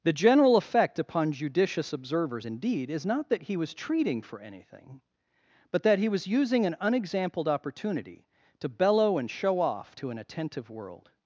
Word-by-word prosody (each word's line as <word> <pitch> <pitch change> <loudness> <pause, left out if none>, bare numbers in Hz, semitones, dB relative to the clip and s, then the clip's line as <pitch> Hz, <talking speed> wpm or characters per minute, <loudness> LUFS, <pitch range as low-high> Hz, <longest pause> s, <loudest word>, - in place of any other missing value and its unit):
The 165 - +3
general 240 - +7
effect 230 +1 +2
upon 160 -1 -1
judicious 155 +3 -1
observers, 130 -4 -4
indeed, 125 - -4
is 160 +2 -5
not 250 +9 -2
that - - 0
he 200 -3 -5
was 160 -3 -4
treating 310 - -2
for 110 - -15
anything, 105 +6 -20 0.7
but 180 - -1
that 210 -3 +5
he 215 - +1
was 195 -5 -2
using 250 0 +2
an 170 -3 -2
unexampled 185 -6 -1
opportunity 145 - -5 0.4
to 150 - -4
bellow 205 - +3
and 120 - -4
show 190 - -1
off 175 - -3
to 135 -2 -8
an 115 - -9
attentive 140 +1 -9
world. 110 0 -15
165 Hz, 170 wpm, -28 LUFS, 135-210 Hz, 0.7 s, general